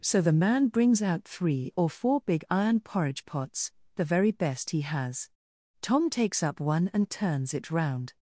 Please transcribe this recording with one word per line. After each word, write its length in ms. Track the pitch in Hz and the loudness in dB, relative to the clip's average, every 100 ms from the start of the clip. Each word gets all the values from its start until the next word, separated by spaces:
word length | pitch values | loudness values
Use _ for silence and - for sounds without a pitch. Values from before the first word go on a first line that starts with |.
So 160 | - 202 | 2 2
the 140 | 165 | 4
man 360 | 156 190 254 269 | 4 4 4 2
brings 340 | 226 247 214 | 4 4 4
out 220 | 202 165 | 2 -2
three 480 | - - 175 135 131 | -6 -4 -2 0 -4
or 120 | - 165 | -2 -2
four 340 | - 240 277 | 0 0 0
big 220 | - 160 - | 0 -2 0
iron 300 | 185 214 226 | 0 2 0
porridge 440 | - 196 147 139 - | -2 -2 -2 -4 -8
pots, 440 | 147 131 - - _ - - | -6 -6 -8 -10 _ -14 -6
the 80 | |
very 260 | 156 175 208 | 0 2 2
best 400 | - 160 131 - | 0 -2 -2 -4
he 100 | 160 | -4
has. 480 | 147 151 127 127 - _ _ _ _ _ | -2 -4 -4 -8 -14 _ _ _ _ _
Tom 260 | - 269 330 | 0 0 2
takes 320 | - 220 - | 0 -2 0
up 180 | 156 - | -2 -2
one 300 | 147 156 180 | 0 2 2
and 160 | 208 202 | 0 -2
turns 460 | - 196 143 131 | -2 -2 0 -2
it 160 | 151 - | -6 -4
round. 440 | 165 156 127 123 _ _ | -2 -2 -4 -8 _ _